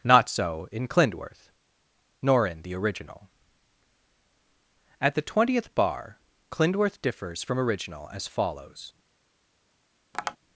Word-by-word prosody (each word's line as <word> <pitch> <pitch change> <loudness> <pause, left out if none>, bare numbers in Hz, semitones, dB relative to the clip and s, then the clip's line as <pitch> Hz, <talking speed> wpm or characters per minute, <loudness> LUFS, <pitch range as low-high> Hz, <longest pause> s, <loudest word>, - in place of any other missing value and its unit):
Not 125 -1 +9
so 80 -2 -3
in 115 +4 -4
Klindworth - - +1 0.7
nor 130 -4 +5
in 85 -4 -6
the 90 +2 -8
original. 100 +1 -5 1.7
At 140 +1 +3
the 155 - +1
twentieth 230 +8 +1
bar - - -1 0.3
Klindworth 195 +5 +1
differs 95 - -4
from 125 - -3
original 115 -8 -3
as - - -6
follows. - - -5
125 Hz, 100 wpm, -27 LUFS, 95-155 Hz, 1.7 s, Not